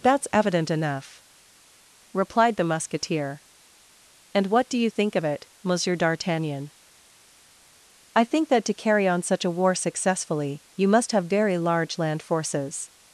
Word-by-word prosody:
"That's 265 Hz, +2 st, +4 dB
evident 195 Hz, -6 st, +2 dB
enough," 150 Hz, -4 st, -4 dB, 0.9 s
replied 225 Hz, +4 st, +3 dB
the 180 Hz, -, +2 dB
musketeer. 160 Hz, -2 st, -3 dB, 0.9 s
"And 200 Hz, -1 st, +3 dB
what 240 Hz, +5 st, +2 dB
do 255 Hz, -, -1 dB
you 230 Hz, -1 st, +2 dB
think 210 Hz, 0 st, -1 dB
of 185 Hz, -3 st, 0 dB
it, 145 Hz, -2 st, -4 dB
Monsieur 180 Hz, -1 st, 0 dB
d'Artagnan?" 160 Hz, -4 st, -2 dB, 1.4 s
"I 225 Hz, -, +7 dB
think 310 Hz, +6 st, 0 dB
that 245 Hz, -6 st, +4 dB
to 210 Hz, -, -1 dB
carry 210 Hz, -1 st, +2 dB
on 175 Hz, 0 st, +1 dB
such 185 Hz, +1 st, 0 dB
a 180 Hz, -, +1 dB
war 185 Hz, +2 st, +2 dB
successfully, 165 Hz, -4 st, -2 dB
you 195 Hz, +1 st, +2 dB
must 230 Hz, +4 st, +4 dB
have 200 Hz, -5 st, +2 dB
very 200 Hz, 0 st, +2 dB
large 170 Hz, -1 st, 0 dB
land 155 Hz, -2 st, -2 dB
forces." 150 Hz, -3 st, -3 dB
180 Hz, 145 wpm, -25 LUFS, 160-210 Hz, 1.4 s, I